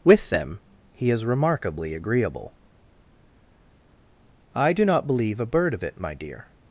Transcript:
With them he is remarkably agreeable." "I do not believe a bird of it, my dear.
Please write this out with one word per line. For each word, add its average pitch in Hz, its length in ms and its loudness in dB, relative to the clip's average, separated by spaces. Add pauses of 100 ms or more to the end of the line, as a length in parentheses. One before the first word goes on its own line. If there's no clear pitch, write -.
With 202 260 6
them 78 300 -4 (320)
he 123 200 -2
is 113 140 0
remarkably 117 680 -2
agreeable." 87 600 -2 (2000)
"I 147 200 2
do 208 120 2
not 175 220 2
believe 117 320 0
a 120 60 -2
bird 160 280 0
of 92 100 -6
it, 78 160 -8
my 82 140 -6
dear. 69 380 -14 (200)